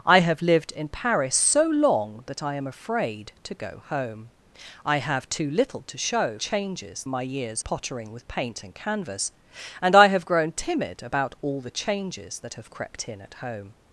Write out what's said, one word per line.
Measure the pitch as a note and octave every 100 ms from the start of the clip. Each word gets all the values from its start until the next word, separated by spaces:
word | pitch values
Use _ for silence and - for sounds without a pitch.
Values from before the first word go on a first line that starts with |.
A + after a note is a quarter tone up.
I | - F#3
have | E3+ D#3+
lived | E3+ E3 -
in | - D3+
Paris | - B3 G3+ C3
so | - - C#4+
long | D#4+ D4 D4 B2+ G#2 D#3+
that | B2 C#3
I | D3
am | C#3+
afraid | C3+ - - A#3 D3 G#2+ G#2 _
to | -
go | - G2+ - -
home: | D3 B2 A2 A2+ _ _ - - -
I | - D3
have | D3+ C3 -
too | - D3
little | E3 C4 -
to | - C3+
show | - A#3 D#3 G#2+
changes | - G#3 G3 F#3 F2+ - C3+
my | B2+
years | C3 C3+ A#2 A2+
pottering | - E3+ - B2+ A2
with | A#2 -
paint | - B2 -
and | F#2
canvas, | - - G#3+ D3+ G2 - _ _ - - -
and | F#3 G3
I | G3+
have | F#3+
grown | - E3+ D#3+
timid | - - E4+ G#2+ F2+
about | A#2+ C#3+ C3 -
all | D3 C#3
the | B2
changes | - - G3+ F#3+ G2+ F2+ -
that | A#2+
have | - -
crept | - - - -
in | G2+
at | -
home. | - B2+ G#2+ G2+ - _